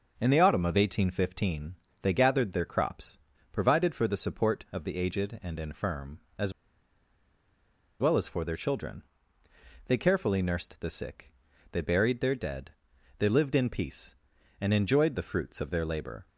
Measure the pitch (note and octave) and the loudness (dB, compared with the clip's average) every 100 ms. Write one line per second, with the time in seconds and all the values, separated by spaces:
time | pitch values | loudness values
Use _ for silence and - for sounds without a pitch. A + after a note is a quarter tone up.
0 | _ _ B2 C#3+ F#3 A2+ F2 F2 G#2 - | _ _ 2 6 6 4 2 4 2 2
1 | F#2 - F#2 - G2+ D2+ D2+ F#2 _ _ | 0 2 -2 0 -2 -2 -8 -12 _ _
2 | G2 F#2 B2+ C3 G#2+ F2 E2+ - D#2 - | 0 4 4 4 0 -2 -2 -2 -2 -6
3 | - - _ _ _ - G2+ D#3 E3+ - | -16 -16 _ _ _ 0 2 4 2 0
4 | A2+ G2 G2 - A2 A2 - F2 D#2 D#2+ | 0 0 -4 0 0 0 -6 -8 -6 -2
5 | F2+ F#2+ G2+ A2+ F2+ D#2+ D#2 - G2 D2 | -2 -2 -6 -6 -8 -6 -8 -4 -4 -4
6 | C#2 D2+ _ - G2+ - _ _ _ _ | -8 -14 _ -6 -6 -6 _ _ _ _
7 | _ _ _ _ _ _ _ _ _ _ | _ _ _ _ _ _ _ _ _ _
8 | C#3 C#3+ - F2+ D#2+ E2 - C#3 A#1+ G1+ | 2 2 0 -4 -4 -2 -2 -4 -6 -12
9 | _ _ _ _ _ _ - - - B2+ | _ _ _ _ _ _ -20 -20 -2 2
10 | F3+ F#3+ G#2+ G2 F2+ F2 - - E2 - | 2 2 2 0 0 -2 -4 -8 -6 -6
11 | B1 - - _ _ _ - F2 E2 F2+ | -8 -12 -20 _ _ _ -6 -4 2 2
12 | A2+ B2 C3 C3+ D#2+ C#2 C#2 _ _ _ | 2 0 -2 -2 -4 -8 -12 _ _ _
13 | _ - G#2 B2 C#3+ C3+ B2 - D2 - | _ -2 2 2 2 0 0 -2 -4 -6
14 | - - _ _ _ _ G2+ G#2 G2 C#3 | -10 -16 _ _ _ _ 0 2 4 4
15 | D#3+ A#2 - F#2+ C2+ - C#2+ E2+ D#2+ D#2 | 2 0 -2 -4 -4 -8 -4 -2 -2 -4
16 | B1 A1 - | -6 -14 -16